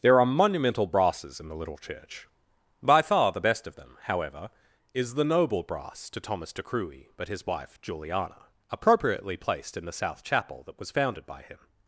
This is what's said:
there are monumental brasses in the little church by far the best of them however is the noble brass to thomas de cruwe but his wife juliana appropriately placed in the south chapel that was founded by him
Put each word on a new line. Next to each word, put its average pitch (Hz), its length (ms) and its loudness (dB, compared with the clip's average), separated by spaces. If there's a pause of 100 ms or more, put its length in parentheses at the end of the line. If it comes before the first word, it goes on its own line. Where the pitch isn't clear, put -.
there 127 180 8
are 123 60 8
monumental 135 600 2
brasses 82 520 0
in 78 80 -12
the 78 80 -10
little 78 220 -8
church - 500 -14 (540)
by 147 200 6
far 151 300 4
the 98 80 -6
best 107 280 0
of - 80 -14
them 62 280 -20
however 80 460 -4 (440)
is 123 200 -4
the 147 100 0
noble 147 380 2
brass - 480 -8
to - 100 -10
thomas 90 320 -6
de - 120 -8
cruwe 80 420 -6 (120)
but 87 120 -8
his 98 180 -8
wife 78 340 -6
juliana 85 680 -6 (240)
appropriately 104 680 2
placed - 400 -6
in 85 80 -8
the 85 80 -8
south - 300 -6
chapel 101 440 -4
that - 120 -18
was - 140 -12
founded 127 340 -2
by 69 160 -14
him - 160 -18 (280)